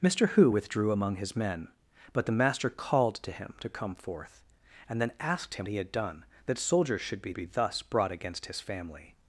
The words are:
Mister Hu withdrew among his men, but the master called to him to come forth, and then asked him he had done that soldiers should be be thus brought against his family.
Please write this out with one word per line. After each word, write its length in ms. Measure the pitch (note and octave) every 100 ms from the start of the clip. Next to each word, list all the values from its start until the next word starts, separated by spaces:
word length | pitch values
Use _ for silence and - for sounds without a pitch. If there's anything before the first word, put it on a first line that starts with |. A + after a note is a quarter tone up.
Mister 260 | F3+ - A3
Hu 220 | - D3
withdrew 440 | G#2 - A2 G#2+
among 260 | G#2 G2 F#2+
his 180 | G2 A2
men, 320 | G#2 E2+ E2 _ _ _ -
but 120 | B2+ A#2
the 60 |
master 380 | A2+ C3 C3+ B2+
called 460 | - - C#3 A#2+ G#2
to 160 | -
him 220 | F2 G2 -
to 80 | A2+
come 280 | - G#2+ F2+
forth, 460 | - E2 - - _ _ _ - -
and 140 | A2+
then 100 | A#2 -
asked 360 | D#3 F3 - -
him 120 | G2+
he 80 | G2+
had 140 | F#2
done 360 | A2+ G2+ D#2+ - -
that 140 | - B2+
soldiers 420 | - F3 D3+ G2+
should 220 | - G2
be 100 | G2+
be 100 | F2+
thus 380 | F2 - A2 -
brought 300 | - A#2 F#2+
against 340 | F2+ F2+ F2 -
his 160 | -
family. 540 | - F#2+ E2+ D2+ D#2 _